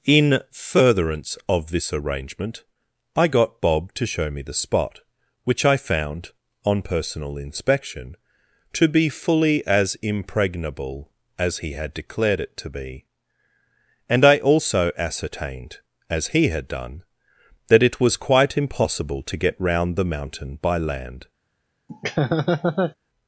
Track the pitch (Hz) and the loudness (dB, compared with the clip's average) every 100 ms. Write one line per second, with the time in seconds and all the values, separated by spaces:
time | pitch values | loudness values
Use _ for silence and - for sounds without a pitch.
0 | 143 151 147 131 - - - - 127 101 | 6 6 6 2 -2 -18 0 4 6 4
1 | 80 78 - - - 90 78 85 - 78 | 0 -4 -8 -10 -2 -2 0 -4 -2 -4
2 | 73 69 67 - 104 - _ _ _ _ | -4 -6 -8 -8 -8 -8 _ _ _ _
3 | _ - 170 123 113 _ 85 78 90 - | _ 0 2 4 2 _ 0 0 -2 -8
4 | 113 - 76 71 65 - - 98 69 - | -6 -4 -6 -6 -8 -8 -2 -2 -2 -8
5 | _ _ _ _ - 127 143 139 - 80 | _ _ _ _ -4 0 2 2 0 -2
6 | 76 78 - _ _ _ 104 101 - 85 | -2 -8 -14 _ _ _ 0 0 0 -4
7 | - 80 71 71 71 - - 139 - 67 | -4 -8 -8 -8 -10 -4 0 0 -2 -14
8 | 64 - _ _ _ _ _ - 160 156 | -16 -18 _ _ _ _ _ 2 4 4
9 | 160 - - 160 156 151 - 101 98 - | 0 -2 0 2 2 0 2 2 2 -2
10 | 107 104 - 110 98 87 80 71 67 69 | -4 -4 -2 0 0 -2 -6 -6 -8 -8
11 | 73 _ _ - 90 - 80 73 76 80 | -14 _ _ -4 -4 -2 -8 -6 -8 -8
12 | - - 110 92 - - - 69 65 65 | -10 -2 0 0 -4 -10 -12 -10 -10 -14
13 | _ _ _ _ _ _ _ _ _ _ | _ _ _ _ _ _ _ _ _ _
14 | _ 127 139 147 139 156 - 98 87 - | _ 6 8 6 4 2 2 0 0 0
15 | 82 - - - 71 65 62 - _ _ | -6 -6 -8 -8 -10 -10 -14 -18 _ _
16 | _ 82 - 160 143 78 65 65 60 73 | _ -6 0 0 2 0 -6 -10 -10 -14
17 | _ _ _ _ _ _ _ 113 123 - | _ _ _ _ _ _ _ 6 6 4
18 | 123 - - 131 139 - 143 - 110 - | 0 0 2 4 4 0 -4 -2 -2 -2
19 | 76 69 - 78 87 - 90 85 87 85 | -6 -6 -6 -2 -2 0 0 0 0 0
20 | 90 76 71 - 69 71 87 87 78 67 | -2 -4 -8 -10 -12 -4 -2 -2 -2 -6
21 | 64 64 - _ _ _ _ _ _ - | -10 -16 -20 _ _ _ _ _ _ -12
22 | - - 135 160 151 175 175 151 170 - | -6 -2 0 0 0 0 0 0 -4 -4
23 | _ _ | _ _